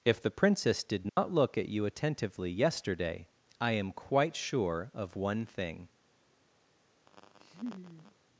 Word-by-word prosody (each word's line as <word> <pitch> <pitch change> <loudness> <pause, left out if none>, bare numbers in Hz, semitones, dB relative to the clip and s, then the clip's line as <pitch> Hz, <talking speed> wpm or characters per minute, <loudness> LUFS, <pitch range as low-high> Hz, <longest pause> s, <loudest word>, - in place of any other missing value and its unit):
If 115 -1 +5
the - - 0
princess 200 0 +4
did 100 -2 -3
not 100 - +1
look - - +4
at - - 0
you 105 0 -1
attentively 105 - -2
yesterday, 90 - 0 0.3
I 120 -1 +2
am 100 -3 0
quite 140 - +2
sure 90 - -1
of 100 -3 -7
one 100 +4 -1
thing." 90 -4 -7
105 Hz, 120 wpm, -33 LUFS, 95-125 Hz, 0.3 s, If